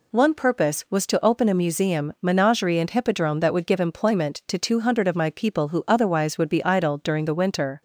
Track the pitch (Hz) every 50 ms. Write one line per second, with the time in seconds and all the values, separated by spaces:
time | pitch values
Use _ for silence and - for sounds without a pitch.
0 | _ _ - 220 262 311 311 - - 254 247 - 160 147 151 - - _ - 196
1 | - - - 180 - 214 240 - 247 214 190 180 175 170 160 - 190 196 175 151
2 | 143 151 - _ - 180 180 190 196 214 240 - 202 175 170 165 165 170 - 240
3 | 240 - 202 - 170 151 151 156 170 160 - 180 170 - 190 185 180 170 - -
4 | - 214 226 185 156 147 - - _ - - 175 - - 226 233 220 247 247 226
5 | 196 185 170 175 160 160 - - - 220 _ 170 147 147 165 165 - - 220 233
6 | 233 190 170 156 156 156 - - 165 151 170 160 - 180 185 190 170 151 143 143
7 | _ - 156 156 156 160 151 170 185 196 185 - 147 135 135 151